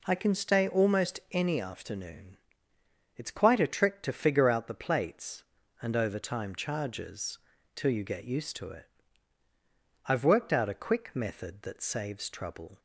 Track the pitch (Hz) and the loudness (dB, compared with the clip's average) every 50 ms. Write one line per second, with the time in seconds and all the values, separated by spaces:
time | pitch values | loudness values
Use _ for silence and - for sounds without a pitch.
0 | _ 190 185 185 - 208 190 - - - 202 196 190 190 - 190 190 202 196 190 | _ -2 -2 2 2 0 0 0 0 2 2 2 2 2 4 4 4 6 6 2
1 | 180 - - - _ _ - 180 180 180 170 123 95 92 92 - - - 107 98 | 2 0 -4 -12 _ _ -2 0 0 2 0 -2 -2 -6 -10 -12 -8 -8 -8 -6
2 | 90 87 80 73 92 92 90 _ _ _ _ _ _ _ _ _ _ _ _ _ | -6 -10 -12 -14 -18 -20 -20 _ _ _ _ _ _ _ _ _ _ _ _ _
3 | _ _ _ - 120 - - - 208 220 254 226 170 135 - - 202 196 - - | _ _ _ -14 -12 -12 0 6 8 8 8 6 2 0 4 2 2 2 2 -2
4 | - 139 120 - - 156 139 139 135 123 117 113 - - - _ - - 170 135 | -6 -6 -6 2 2 4 6 8 6 6 6 2 -2 -6 -12 _ -2 0 0 0
5 | 92 82 - _ - - - - _ _ _ _ _ _ _ _ - 117 113 117 | 0 -4 -8 _ -14 -14 -14 -14 _ _ _ _ _ _ _ _ -6 -2 0 0
6 | 113 107 98 107 - - 127 117 107 98 90 - - - 147 156 147 127 107 - | 0 0 -2 -6 -6 -4 -4 -4 -4 -6 -8 -8 -6 -6 -4 -4 -4 -6 -6 -8
7 | 87 85 90 101 - - - - _ _ _ _ _ _ _ - - 139 123 107 | -10 -10 -10 -10 -10 -10 -10 -12 _ _ _ _ _ _ _ -2 0 0 0 0
8 | 101 98 101 87 - 120 123 147 151 - - - - 85 85 - - _ _ _ | -2 -4 -6 -6 -4 -4 -4 -4 -4 -6 -10 -10 -10 -10 -12 -14 -16 _ _ _
9 | _ _ _ _ _ _ _ _ _ _ _ _ _ _ _ _ _ _ _ _ | _ _ _ _ _ _ _ _ _ _ _ _ _ _ _ _ _ _ _ _
10 | _ - 135 123 127 151 196 233 - - 160 127 110 101 95 _ - - 220 233 | _ -2 -2 2 4 4 4 4 4 0 0 0 0 -2 -4 _ -2 -2 -2 -2
11 | - - _ 131 113 98 - - 95 87 95 101 - 95 - - - - - 120 | -2 -6 _ -4 -4 -4 -6 -8 -12 -12 -12 -10 -12 -12 -10 -8 -8 -6 -6 -6
12 | 104 104 101 101 - - - - 95 87 - - 85 - - _ | -6 -6 -8 -8 -10 -12 -10 -8 -10 -10 -10 -10 -14 -16 -16 _